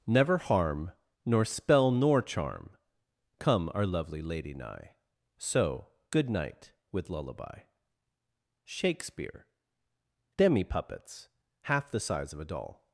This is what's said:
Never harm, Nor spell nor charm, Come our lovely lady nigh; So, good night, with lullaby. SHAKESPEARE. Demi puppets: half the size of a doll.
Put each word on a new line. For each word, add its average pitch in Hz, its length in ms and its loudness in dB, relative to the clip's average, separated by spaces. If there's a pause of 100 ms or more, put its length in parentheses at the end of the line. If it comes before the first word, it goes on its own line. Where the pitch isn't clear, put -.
Never 139 320 4
harm, 85 520 0 (340)
Nor 113 180 4
spell 131 480 4
nor 131 300 4
charm, 52 560 -8 (600)
Come 95 360 2
our 104 120 0
lovely 82 360 -4
lady 80 320 -6
nigh; 50 420 -14 (420)
So, 85 500 0 (220)
good 147 200 2
night, 82 420 -4 (200)
with 92 180 -4
lullaby. 73 500 -10 (1040)
SHAKESPEARE. - 840 -6 (880)
Demi 160 280 4
puppets: - 640 -8 (340)
half 143 280 -2
the 113 100 -2
size 73 320 -4
of 76 80 -12
a 78 40 -8
doll. 78 500 -10